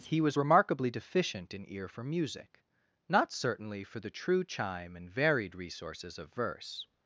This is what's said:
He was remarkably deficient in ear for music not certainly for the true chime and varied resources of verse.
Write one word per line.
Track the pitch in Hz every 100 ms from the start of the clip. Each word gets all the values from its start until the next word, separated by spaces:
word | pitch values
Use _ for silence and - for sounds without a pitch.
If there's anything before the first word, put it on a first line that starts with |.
| -
He | 160
was | 151 143
remarkably | 143 170 196 143 127
deficient | 117 - 185 175 98 85
in | 98 98
ear | 98 92
for | -
music | 127 170 135 - - _ _ _ _ _ -
not | 208 320
certainly | - 131 107 107 101
for | 98 117
the | 101
true | - - 185
chime | 180 - 104 90 87 87
and | 90
varied | 101 156 139 95
resources | 90 87 - 82 78 90 85
of | 76
verse. | 123 110 - - - - _